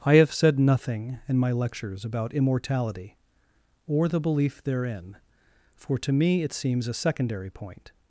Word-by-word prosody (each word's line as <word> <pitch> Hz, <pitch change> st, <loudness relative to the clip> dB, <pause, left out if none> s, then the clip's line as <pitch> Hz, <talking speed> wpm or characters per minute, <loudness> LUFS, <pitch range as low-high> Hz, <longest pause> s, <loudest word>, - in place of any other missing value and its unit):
I 145 Hz, +2 st, +6 dB
have 155 Hz, -1 st, +8 dB
said 155 Hz, -4 st, +4 dB
nothing 125 Hz, -3 st, +1 dB
in 130 Hz, -2 st, +1 dB
my 125 Hz, 0 st, +2 dB
lectures 120 Hz, -5 st, -5 dB
about 115 Hz, +1 st, -5 dB
immortality 125 Hz, -7 st, -1 dB, 0.7 s
or 155 Hz, +3 st, +2 dB
the 170 Hz, 0 st, 0 dB
belief 145 Hz, -3 st, -1 dB
therein, 115 Hz, -8 st, -5 dB, 0.6 s
for 135 Hz, -2 st, -3 dB
to 140 Hz, -, -3 dB
me 170 Hz, +6 st, +3 dB
it 150 Hz, -, -4 dB
seems 125 Hz, -3 st, -2 dB
a 120 Hz, -, -4 dB
secondary 115 Hz, -, -3 dB
point. -, -, -16 dB
130 Hz, 155 wpm, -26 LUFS, 115-145 Hz, 0.7 s, have